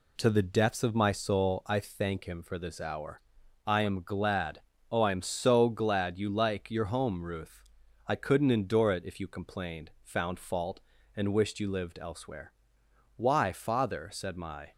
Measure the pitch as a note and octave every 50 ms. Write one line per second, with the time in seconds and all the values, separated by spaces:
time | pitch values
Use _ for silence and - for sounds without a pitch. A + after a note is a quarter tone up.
0 | _ _ _ - - A#2 G#2 G#2+ G2 F2+ - A2 G#2+ A#2 - - - A#2+ G#2+ A#2
1 | G#2+ G2+ G2 - - - G2+ F#2+ F#2+ F#2+ F#2 - _ - G#2 G#2 - - - -
2 | G#2 G2 G2 F#2+ - - F2 E2+ E2 - F#2 F2 F2 F2 E2 - F#2 D#2+ D#2 D2+
3 | D2+ D#2+ D#2 - _ _ _ - - - _ _ _ G#2+ G#2 G#2+ G#2+ G#2 G2 F#2
4 | E2+ - G#2 G2 G#2 G#2 G2+ F#2+ E2+ D#2 - - _ _ _ _ _ _ A#2 A2+
5 | A2 G2+ F#2+ F#2 F2+ - - - - B2+ B2 A#2+ A#2+ A#2+ A2 G#2+ A2 A2 G2+ F#2+
6 | F2+ F2+ E2+ F#2 G2+ G#2 G2+ G#2+ A2+ A2 G#2+ - - - A2+ A2 A2 F#2 A#2+ B2+
7 | C3+ B2 F#2+ F2 E2+ E2+ E2+ D#2+ D#2 - - - - - - - - - - _
8 | - - G#2+ - - - C#3 C#3 D3 C3+ A#2+ A2 G2 F#2 A2 A2 A2+ G#2+ F#2 F2+
9 | - F#2+ - - G2 - - F#2+ E2+ - - G2 F#2 E2+ E2 E2 D#2+ - - _
10 | _ - - G#2 F2 F2 F2+ - - - F#2+ F2 E2+ F2+ F#2+ - _ _ _ _
11 | _ _ _ A2+ G2+ G2+ G2 A2 G#2 - - - G#2 G2 F#2+ F#2 F2+ E2+ - -
12 | D#2 E2+ E2 - - - D#2 D2 D2 - _ _ _ _ _ _ _ _ _ _
13 | _ _ _ - A2 B2 C#3+ D3+ B2 F#2 F2 - - - A2+ B2+ C3+ G#2+ F#2+ D2+
14 | D#2 G2 - - - G2 F2 F2+ E2+ D#2+ D2+ D2 D2 - _